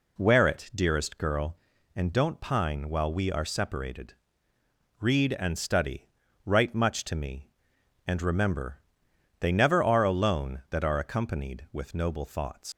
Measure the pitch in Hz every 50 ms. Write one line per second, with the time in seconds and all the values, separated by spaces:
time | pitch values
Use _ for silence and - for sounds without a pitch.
0 | _ _ _ - 98 98 120 127 107 76 76 - - - - 95 92 82 78 76
1 | 73 - - - 82 78 73 73 76 78 85 _ _ _ _ _ _ _ _ -
2 | 90 90 87 123 143 165 - - - - 135 117 87 78 73 71 71 76 80 78
3 | 78 78 80 92 95 95 82 76 78 - - - 101 - - 69 65 64 62 -
4 | 62 - - _ _ _ _ _ _ _ _ _ _ _ _ _ _ _ _ _
5 | 101 117 135 139 139 135 120 - 95 90 87 - - - - 90 80 73 - -
6 | _ _ _ _ _ _ _ _ _ 95 98 107 120 120 - 113 113 110 - -
7 | - - 95 80 73 67 67 67 69 _ _ _ _ _ _ _ _ _ _ _
8 | _ - 90 87 87 87 85 92 104 101 85 69 65 62 - - _ _ _ _
9 | _ _ _ _ _ _ _ _ - 85 90 98 123 147 175 180 117 - 117 117
10 | 110 98 92 90 104 107 90 76 69 65 65 65 - _ - 80 85 78 76 73
11 | - - - 110 117 - - 71 69 67 67 65 - - - 73 69 - - 85
12 | 85 87 78 76 71 - - 80 73 64 - _ - - -